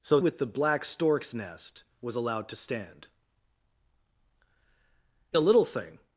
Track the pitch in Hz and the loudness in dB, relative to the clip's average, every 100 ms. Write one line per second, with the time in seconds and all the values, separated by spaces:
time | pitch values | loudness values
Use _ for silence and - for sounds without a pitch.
0 | - 147 160 - 127 127 151 147 - - | 4 4 4 0 -6 -2 0 0 -2 0
1 | 160 147 - 117 95 80 - - _ _ | 0 2 -2 -6 -8 -12 -14 -14 _ _
2 | 120 117 120 110 110 - - 117 90 76 | -6 -4 -2 -4 -6 -8 -4 -6 -8 -16
3 | - _ _ _ _ _ _ _ _ _ | -20 _ _ _ _ _ _ _ _ _
4 | _ _ _ _ _ _ _ _ _ _ | _ _ _ _ _ _ _ _ _ _
5 | _ _ _ 165 160 226 165 123 85 - | _ _ _ 2 6 6 4 -2 -8 -16
6 | _ | _